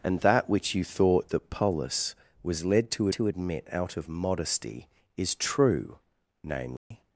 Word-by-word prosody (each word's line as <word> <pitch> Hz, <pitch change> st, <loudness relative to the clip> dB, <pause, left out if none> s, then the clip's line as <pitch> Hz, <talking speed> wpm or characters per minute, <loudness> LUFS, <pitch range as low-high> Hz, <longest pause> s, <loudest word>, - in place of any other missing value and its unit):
And 90 Hz, -2 st, -1 dB
that -, -, +5 dB
which -, -, +1 dB
you 95 Hz, -, 0 dB
thought 90 Hz, +1 st, +3 dB
that -, -, -3 dB
Polus -, -, 0 dB, 0.3 s
was 85 Hz, -1 st, -3 dB
led 110 Hz, +5 st, +3 dB
to 105 Hz, -3 st, +1 dB
to 110 Hz, +1 st, 0 dB
admit 90 Hz, -5 st, -4 dB
out 90 Hz, 0 st, -4 dB
of 80 Hz, -1 st, -7 dB
modesty 85 Hz, -7 st, -2 dB, 0.3 s
is 90 Hz, 0 st, 0 dB
true, 135 Hz, -6 st, +2 dB, 0.4 s
namely. 65 Hz, -4 st, -9 dB
90 Hz, 150 wpm, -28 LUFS, 80-95 Hz, 0.4 s, that